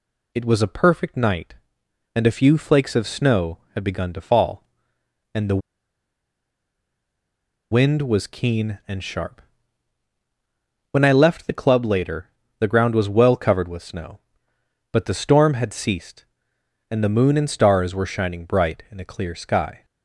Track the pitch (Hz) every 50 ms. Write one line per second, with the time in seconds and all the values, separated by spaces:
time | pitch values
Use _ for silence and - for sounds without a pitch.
0 | _ _ _ _ _ _ _ 120 120 117 117 104 110 98 _ - - 175 165 -
1 | - - _ 131 120 107 95 82 - _ - _ _ _ _ _ _ _ _ _
2 | _ _ _ 117 113 113 - - 135 135 156 151 - - 156 143 135 - - 123
3 | 104 - - - 143 139 120 95 87 82 85 _ _ _ _ 107 98 101 90 -
4 | 92 90 85 - - _ 123 113 92 - - - _ _ _ _ _ _ _ _
5 | _ _ _ _ _ _ _ 113 107 98 98 98 - _ _ _ _ _ _ _
6 | _ _ _ _ _ _ _ _ _ _ _ _ _ _ _ _ _ _ _ _
7 | _ _ _ _ _ _ _ _ _ _ _ _ _ _ 104 120 131 143 151 151
8 | 147 127 110 98 - - - - - 123 113 110 107 107 104 - _ - 98 95
9 | - - - 90 82 - _ - _ _ _ _ _ _ _ _ _ _ _ _
10 | _ _ _ _ _ _ _ _ _ _ _ _ _ _ _ _ _ _ - 139
11 | 139 139 135 135 151 165 170 - - - - - - 139 127 123 120 110 101 92
12 | 87 80 82 80 - _ _ _ _ _ _ _ 110 101 117 113 117 120 113 113
13 | 104 101 101 110 120 127 123 - - - 98 90 90 87 85 85 - - - 87
14 | - - - - _ _ _ _ _ _ _ _ _ _ _ _ _ _ - 113
15 | - - 95 - - - 143 147 151 156 143 117 123 107 - - - 117 98 85
16 | - - _ - _ _ _ _ _ _ _ _ _ _ _ _ _ _ 113 110
17 | 107 104 104 117 127 139 147 151 147 143 - - 110 101 98 92 90 90 92 95
18 | 95 - - - 95 90 87 85 85 - 101 98 87 80 80 - - _ - 95
19 | 90 - - - 98 87 85 - - - 101 95 76 78 - - _ _ _ _